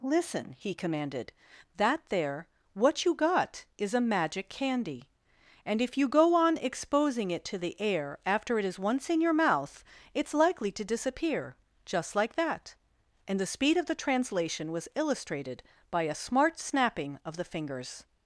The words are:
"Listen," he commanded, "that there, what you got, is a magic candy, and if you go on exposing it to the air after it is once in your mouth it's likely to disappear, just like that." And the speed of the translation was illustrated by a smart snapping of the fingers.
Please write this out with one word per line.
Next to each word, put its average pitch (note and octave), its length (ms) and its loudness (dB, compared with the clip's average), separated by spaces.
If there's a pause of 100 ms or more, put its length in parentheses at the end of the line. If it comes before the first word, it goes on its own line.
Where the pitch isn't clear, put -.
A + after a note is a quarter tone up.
"Listen," C4 540 -2
he G3 160 -6
commanded, D3 580 -4 (440)
"that A#3+ 340 2
there, D#3 380 -2 (260)
what B3+ 320 2
you F4 80 4
got, D4+ 520 0 (120)
is G3+ 160 -2
a B3 80 2
magic G3 480 0
candy, A#3 580 -4 (560)
and G#3+ 160 -2
if A#3+ 160 0
you C#4 120 2
go D#4+ 260 6
on E4 240 4
exposing B3+ 720 0
it E3+ 160 -4
to G3 140 -6
the F3 200 -6
air E3 460 -2
after G#3+ 320 0
it G#3 80 0
is F#3 140 -4
once A3+ 320 -2
in E4 100 4
your E4 140 4
mouth F3+ 480 2 (320)
it's D4 180 -2
likely D4+ 380 2
to - 120 -8
disappear, A3+ 720 -4 (300)
just - 300 -4
like G#3+ 180 2
that." D#4 400 -2 (540)
And G3 120 -2
the F#3+ 60 0
speed D4 320 2
of E4+ 80 0
the D#4+ 80 -2
translation F#3+ 800 -2
was E3 240 -6
illustrated D#3 680 -4 (300)
by E3 180 0
a D3+ 60 -4
smart D4 420 2
snapping E3 680 -2
of D#3+ 140 -8
the F3 80 -4
fingers. C#3+ 640 -8 (180)